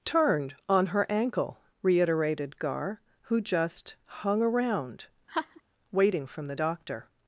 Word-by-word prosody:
"Turned 150 - +3
on 190 -1 +5
her 205 +2 +2
ankle," 225 +4 0 0.2
reiterated 160 -5 +2
Gar, 190 +7 -4 0.2
who 230 0 +1
just 170 -4 -2
"hung 205 +1 -1
around" 230 - 0 0.9
waiting 190 -7 +3
from 150 +2 -9
the 140 0 -7
doctor. 165 +2 -3
180 Hz, 115 wpm, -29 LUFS, 155-210 Hz, 0.9 s, on